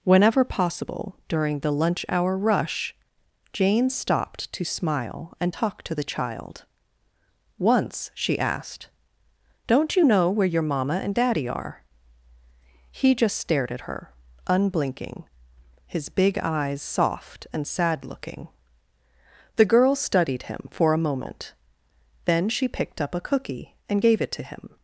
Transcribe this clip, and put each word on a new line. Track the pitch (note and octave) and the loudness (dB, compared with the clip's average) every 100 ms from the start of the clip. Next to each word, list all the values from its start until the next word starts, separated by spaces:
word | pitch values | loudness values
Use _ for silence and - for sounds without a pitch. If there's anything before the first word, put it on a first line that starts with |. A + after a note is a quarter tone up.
Whenever | - F#3 G#3 B3 | 6 6 6 4
possible | B3+ - F3+ - - - - - _ | 0 0 -2 -2 -8 -8 -10 -12 _
during | D#3+ D3+ D3 | 0 0 0
the | D3 | 0
lunch | D3 E3 F3+ - | 2 0 0 -2
hour | F3+ F3+ | -2 0
rush, | F#3+ G#3 F3+ D3 - - - _ _ _ _ _ | 0 2 0 0 -6 -8 -12 _ _ _ _ _
Jane | - F#3+ G#3+ B3+ | 0 2 4 0
stopped | - - D3+ - - - | -2 0 0 -2 -10 -12
to | - | -8
smile | F3 - E3 D3 A#2 - E3 - | -6 -2 -2 -2 -4 -10 -12 -4
and | F3 | -4
talk | - G#3+ - | -2 -4 -4
to | - | -8
the | D3+ | -6
child. | C#3+ - B2 A2 - - _ _ _ _ _ _ _ _ _ _ | -4 -4 -6 -6 -10 -16 _ _ _ _ _ _ _ _ _ _
Once | F#3+ A#3+ B2 - - | 2 2 0 -8 -12
she | - - D3 | -8 -4 0
asked, | B2+ D2+ - - - _ _ _ _ _ _ _ - | -2 -4 -8 -18 -20 _ _ _ _ _ _ _ 2
"Don't | A#3+ D#4 F4+ | 2 4 4
you | |
know | D4 G3+ F3 | 4 6 4
where | G#3+ F#3+ | 2 2
your | E3 D#3 | 0 0
mama | C#3 C3 | -2 -2
and | D#3+ G3 | -2 -2
daddy | G3+ B3 E3 B2 | 0 0 0 -2
are?" | - - - _ _ _ _ _ - _ _ _ _ _ | -6 -8 -12 _ _ _ _ _ -20 _ _ _ _ _
He | - C4 | 0 2
just | B3+ G#3+ - | 4 2 0
stared | - D3+ B2 | 0 0 0
at | B2 - | -6 -8
her, | - - - - - | -10 -10 -20 -20 -12
unblinking, | - F#3 G3 F3+ C#3 B2+ - - - _ - - - _ _ | 0 2 2 0 -2 -4 -10 -10 -16 _ -20 -20 -20 _ _
his | E3+ - | -6 -2
big | - F#3+ F#3 | 2 2 2
eyes | E3+ D#3 C#3+ C#3+ | -2 -2 -2 -4
soft | - - C3+ - - - - | -6 0 0 0 -12 -20 -8
and | D#3 D3 | -6 -4
sad | - E3+ D#3 | -2 -2 -2
looking. | C3+ - - - - _ _ _ _ _ _ _ _ - _ | -6 -12 -12 -12 -14 _ _ _ _ _ _ _ _ -20 _
The | - | 2
girl | G3+ A#3 C4 | 6 8 6
studied | C#4 - F#3+ D#3+ B2+ | 2 2 2 2 -2
him | - - - | -6 -10 -12
for | - D#3+ | 2 2
a | D#3 | 4
moment, | D#3+ C3 - - - _ _ _ _ _ _ _ | 0 -2 -6 -10 -16 _ _ _ _ _ _ _
then | - E3+ G3+ | 0 2 0
she | - B3 | -2 -4
picked | - D3+ - | -2 -6 -4
up | C#3+ | -4
a | F3 | -4
cookie | - C4+ C4+ C3+ C#3+ _ - | -2 -2 -2 -10 -10 _ -4
and | G3+ | 2
gave | A3+ A3+ | 4 4
it | C#3 | 0
to | - | -6
him. | B2+ - - - | -10 -12 -16 -20